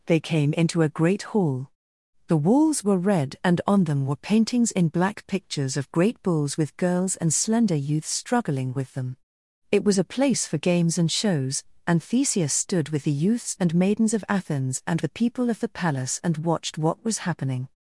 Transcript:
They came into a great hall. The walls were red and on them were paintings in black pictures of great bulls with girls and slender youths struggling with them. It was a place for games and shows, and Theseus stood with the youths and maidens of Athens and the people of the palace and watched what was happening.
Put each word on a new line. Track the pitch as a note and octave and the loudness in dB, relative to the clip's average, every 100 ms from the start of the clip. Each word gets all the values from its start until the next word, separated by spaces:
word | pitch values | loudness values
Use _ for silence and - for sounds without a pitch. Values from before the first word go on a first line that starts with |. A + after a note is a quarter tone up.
| - | 2
They | E3 | 0
came | - D#3+ C#3+ | 2 0 2
into | D#3+ E3 E3+ | 2 0 2
a | D#3 | 0
great | - D#3+ G3 | 2 0 0
hall. | - A3 E3 B2+ C3+ _ _ _ _ _ - | -2 0 0 -2 -8 _ _ _ _ _ -2
The | E3 | 2
walls | D#3 C4+ D#4 C#4+ | 4 4 4 2
were | G3+ F#3+ | 0 0
red | F#3 F#3+ C3+ - | 2 0 0 -2
and | F#3 F3 - | 0 2 2
on | G3+ | 2
them | D#3+ C#3+ | 2 0
were | C3+ | -2
paintings | D3 - G#3+ A3 B3 A3+ | -4 0 2 2 2 0
in | F#3+ E3+ | 2 0
black | E3+ F#3+ - - | 2 -2 -2 -6
pictures | F#3+ _ - C3+ C#3+ | -6 _ -4 -2 -4
of | C3+ | -4
great | E3 G3 B3+ | 0 0 0
bulls | G3 D#3+ C#3+ - | -2 0 0 -2
with | D3+ - | -4 -2
girls | F3+ F3+ F#3 - | 0 0 -2 -2
and | E3 | 0
slender | - - A3+ A3 | 0 0 2 2
youths | D#3 C#3 D3+ - | 0 0 -2 -2
struggling | - - A#3+ G3 C3+ C3 | -8 -2 -2 0 -4 -4
with | B2 C3 | -4 -6
them. | C3+ B2+ C3 _ _ _ _ _ | -6 -8 -10 _ _ _ _ _
It | G3+ | 2
was | G#3 F#3+ | 2 2
a | E3+ | 0
place | - C#4 G3+ - | 0 0 0 -2
for | D#3 | -2
games | F3+ F3 E3+ E3+ | 2 2 2 2
and | D#3+ | 0
shows, | - A3 D#3 C3 C#3+ - - | 0 0 0 -2 -6 -8 -10
and | - E3+ | 0 0
Theseus | - A#3+ C#4 G#3 D3 | 2 0 0 0 0
stood | - - F3+ C#3+ | -2 -2 -2 -2
with | D3+ | -2
the | D#3+ C#3+ | -2 0
youths | F3+ A#3 - - | 0 0 -4 -2
and | F3 | 0
maidens | E3+ F#3+ G#3 A3 | 2 2 2 0
of | A3 - | 0 -2
Athens | G3+ - C#3+ C3 C3 - | -4 -2 -4 -2 -4 -4
and | E3 | -2
the | D#3 | -2
people | - A#3 - A#3+ | -2 -2 0 -4
of | G#3+ | -2
the | A3+ | -6
palace | - F3 C3+ B2+ - | -2 -2 -2 -4 -4
and | F3+ D3+ | -2 -2
watched | E3 D#3+ - - | -2 -2 -4 -2
what | D#3 - | -2 -2
was | A3+ G#3 | -4 -4
happening. | F3+ D#3 C3+ B2+ C3 _ | -6 -4 -4 -4 -8 _